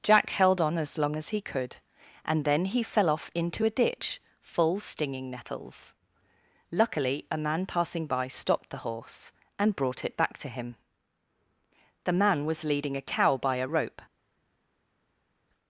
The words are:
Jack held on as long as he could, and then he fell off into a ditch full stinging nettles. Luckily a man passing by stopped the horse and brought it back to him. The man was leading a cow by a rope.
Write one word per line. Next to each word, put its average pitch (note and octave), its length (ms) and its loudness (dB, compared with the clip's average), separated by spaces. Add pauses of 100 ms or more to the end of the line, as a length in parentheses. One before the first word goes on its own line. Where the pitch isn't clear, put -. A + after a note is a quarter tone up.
Jack - 280 6
held F#3 280 4
on E3 200 2
as D3+ 180 -4
long D3+ 180 0
as D3+ 140 -4
he G#3+ 120 -2
could, B2+ 360 -6 (480)
and D#3 180 2
then D3+ 220 2
he G#3+ 160 0
fell G3+ 280 2
off D#3 260 -2
into E3+ 300 0
a A3 120 0
ditch - 460 0 (200)
full F3 380 2
stinging C3+ 500 -4
nettles. - 640 -10 (800)
Luckily C#3+ 580 0
a D#3 80 -2
man D#3 280 -2
passing E3+ 420 -2
by B2+ 200 -2
stopped - 420 -2
the C3 160 -10
horse - 460 -6 (280)
and G#3 160 2
brought B2+ 300 -2
it - 100 -4
back - 220 -2
to C#3+ 100 -8
him. A#2+ 280 -8 (1300)
The F3 80 2
man F3+ 320 2
was D#3+ 180 0
leading C#3+ 320 0
a C3+ 120 -8
cow F3 280 4
by C3 220 0
a B2+ 100 -2
rope. C#3+ 340 -2 (1700)